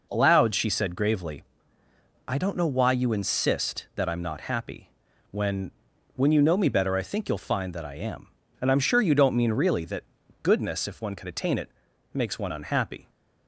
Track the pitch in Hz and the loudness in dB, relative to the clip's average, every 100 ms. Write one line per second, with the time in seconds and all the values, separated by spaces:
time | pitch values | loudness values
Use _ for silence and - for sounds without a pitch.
0 | _ 110 139 165 117 - 110 - 95 90 | _ 2 4 6 4 0 -2 -2 -4 0
1 | 104 107 85 73 - _ _ _ _ _ | 0 0 -4 -8 -14 _ _ _ _ _
2 | _ _ - 135 190 175 170 127 123 127 | _ _ -6 -2 -2 0 0 4 4 4
3 | 123 107 98 - 143 92 - - - - | 2 0 0 0 0 0 -4 -8 -10 -4
4 | 85 85 85 78 - 123 - - - _ | -2 -2 -4 -6 -6 -6 -6 -14 -16 _
5 | _ _ _ 101 101 98 92 _ _ _ | _ _ _ -2 0 0 -4 _ _ _
6 | _ - 143 151 147 190 175 101 95 95 | _ 0 4 6 4 4 2 2 2 0
7 | 92 214 202 104 - 104 92 85 76 73 | -2 -4 -2 -4 -2 -2 -2 -6 -8 -6
8 | 107 76 - _ _ _ 131 139 - 240 | -6 -6 -14 _ _ _ 0 2 2 2
9 | 202 143 139 117 120 110 180 107 82 98 | 2 4 4 4 0 2 0 0 -2 -8
10 | _ _ _ _ - 208 104 82 - - | _ _ _ _ 0 0 0 -4 -6 -6
11 | 104 98 92 - 180 117 - _ _ _ | -8 -6 -8 -6 -2 -2 -4 _ _ _
12 | _ 139 117 - 98 76 73 139 113 - | _ -4 -4 -2 -4 -4 -4 -2 -2 -8
13 | - _ _ _ | -16 _ _ _